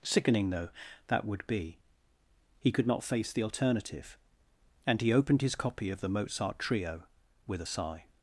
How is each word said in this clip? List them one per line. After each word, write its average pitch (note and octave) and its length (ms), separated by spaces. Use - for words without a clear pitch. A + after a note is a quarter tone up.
Sickening A2 460
though E2+ 200
that - 180
would G2+ 220
be, F2 320
he B2+ 120
could A#2 160
not A2+ 160
face A2+ 280
the A#2 120
alternative, A2 720
and A2+ 160
he A2+ 120
opened C#3 280
his C3 140
copy A2 340
of F#2+ 120
the G2 80
Mozart G#2 500
trio E2+ 440
with F2+ 140
a E2 60
sigh. D#2+ 400